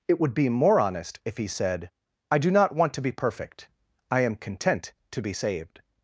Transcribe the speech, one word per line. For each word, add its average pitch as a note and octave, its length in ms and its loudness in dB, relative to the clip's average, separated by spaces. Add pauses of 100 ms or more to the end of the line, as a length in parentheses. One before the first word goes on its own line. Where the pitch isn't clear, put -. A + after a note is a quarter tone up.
It E3+ 120 2
would D3 140 0
be C3+ 160 2
more D3+ 300 4
honest F#2 460 -2
if G#2 120 -6
he A2 80 -4
said, F#2 460 -4 (400)
'I D3+ 80 4
do D#3+ 100 2
not G3 240 4
want D#3 220 2
to C#3 60 -6
be B2+ 100 -2
perfect; - 560 -6 (420)
I B2+ 120 2
am A#2 140 0
content G#2 580 -2 (180)
to - 100 -6
be G2 100 -4
saved.' F#2 520 -6 (220)